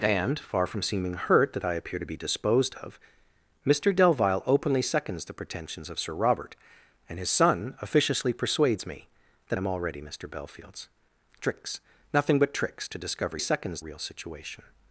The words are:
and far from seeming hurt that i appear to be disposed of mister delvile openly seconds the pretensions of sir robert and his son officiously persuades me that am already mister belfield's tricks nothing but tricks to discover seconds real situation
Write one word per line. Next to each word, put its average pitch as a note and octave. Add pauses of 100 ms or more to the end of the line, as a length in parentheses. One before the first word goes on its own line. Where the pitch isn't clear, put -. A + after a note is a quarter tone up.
and G#2+
far F2+
from G2
seeming F#2
hurt C#3
that -
i F2
appear E2+
to E2+
be D#2
disposed A2+
of - (640)
mister D3
delvile B2
openly C#3
seconds G2
the -
pretensions E2
of -
sir D#2+
robert G#2+ (520)
and E2+
his F2+
son A#2+
officiously B2+
persuades A#2+
me D2 (400)
that A2+
am F#2+
already F2
mister -
belfield's - (500)
tricks - (340)
nothing D3
but C#3
tricks -
to F2+
discover E2
seconds F2+
real D2+
situation - (280)